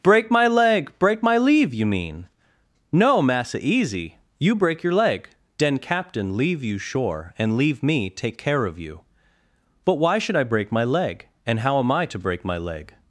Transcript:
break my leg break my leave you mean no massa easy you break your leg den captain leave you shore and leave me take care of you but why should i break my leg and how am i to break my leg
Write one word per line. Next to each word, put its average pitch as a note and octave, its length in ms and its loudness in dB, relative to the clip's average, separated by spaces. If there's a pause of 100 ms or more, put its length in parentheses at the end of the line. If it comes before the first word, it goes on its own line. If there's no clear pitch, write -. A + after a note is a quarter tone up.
break A3+ 280 4
my A#3 160 6
leg A3+ 500 2
break G#3+ 240 2
my A#3 160 4
leave B3+ 380 2
you A2 100 0
mean F2+ 420 -4 (640)
no A3 300 4
massa B2+ 400 0
easy A2 540 -2 (240)
you G3 160 2
break E3 260 0
your F3 140 -2
leg G3+ 340 0 (300)
den C#3+ 180 2
captain A2+ 580 -4
leave D3 280 -2
you G#2 160 -4
shore E2+ 580 -6
and A2 180 0
leave C#3 280 0
me C3+ 260 0
take - 300 -8
care C#3+ 260 -2
of E2+ 140 -8
you D#2 220 -14 (840)
but F3+ 140 2
why E3+ 180 2
should A3 180 -4
i B2+ 160 0
break G#2+ 200 0
my A#2 140 0
leg C3 420 -4 (180)
and A#2 140 -2
how C3+ 180 0
am B2+ 140 2
i D#3+ 160 0
to - 120 -10
break F2+ 240 -4
my F2+ 140 -2
leg E2 380 -10 (160)